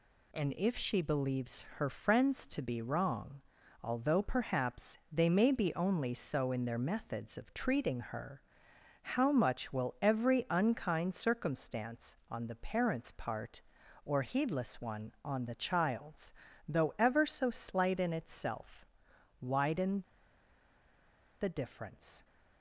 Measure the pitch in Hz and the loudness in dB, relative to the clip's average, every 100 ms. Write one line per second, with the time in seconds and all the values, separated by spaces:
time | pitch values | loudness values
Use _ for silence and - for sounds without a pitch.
0 | _ _ _ 156 143 - 220 - - 196 | _ _ _ -4 -2 0 0 0 0 0
1 | 156 147 139 131 127 - - - 139 - | 2 0 2 0 -4 -10 -14 -4 -4 0
2 | - 226 269 262 - - 127 117 113 151 | 4 6 6 0 -4 -4 -2 -2 0 2
3 | 185 113 117 139 - _ - - 113 117 | 2 0 -6 -14 -18 _ -20 -10 -4 -2
4 | 123 175 208 254 - 151 127 - - - | 2 2 2 0 0 0 0 -2 -10 -10
5 | _ 151 170 185 247 254 185 - 185 180 | _ 2 4 6 4 4 0 2 0 0
6 | 127 123 - 147 131 127 123 117 131 214 | -2 -4 -2 0 0 0 0 0 -2 -2
7 | - 110 107 - - - - 277 208 127 | -4 -8 -6 -12 -10 -2 0 2 0 -2
8 | - 117 120 135 _ _ - - - - | -6 -8 -8 -14 _ _ -20 -20 -20 -18
9 | - - 269 277 147 127 - 131 127 - | -6 0 4 6 4 2 -4 -2 -2 2
10 | 202 220 247 262 - 170 220 233 - 165 | 2 4 4 2 2 2 2 2 0 0
11 | 180 - 226 233 165 131 - 120 107 117 | -2 -2 -2 0 -2 -4 -6 -6 -6 -10
12 | - - _ 117 117 113 - 226 240 131 | -16 -18 _ -6 -6 -6 -2 0 0 0
13 | - - - 110 113 - - _ - - | -6 -8 -6 -4 -6 -12 -20 _ -20 -16
14 | - 143 120 254 285 143 120 - 117 107 | -2 -2 0 0 0 -2 -4 -6 -6 -6
15 | 110 - 143 135 120 117 - 180 156 113 | -8 -10 -6 -4 -4 -6 0 2 2 -2
16 | 147 - - - - - - 160 156 - | -8 -16 -18 -18 -20 -16 -2 2 2 4
17 | 240 277 302 - 254 - - 185 185 185 | 4 6 2 2 -2 -2 -2 2 2 2
18 | 180 165 - - 131 107 - - - _ | 0 -2 -6 -6 -4 -6 -10 -20 -20 _
19 | _ - _ _ 127 135 143 160 185 196 | _ -20 _ _ -2 0 2 0 0 -2
20 | - _ _ _ _ _ _ _ _ _ | -6 _ _ _ _ _ _ _ _ _
21 | _ _ _ _ 196 156 123 - 104 - | _ _ _ _ -4 -2 -8 -8 -12 -10
22 | - - - _ _ _ | -8 -8 -10 _ _ _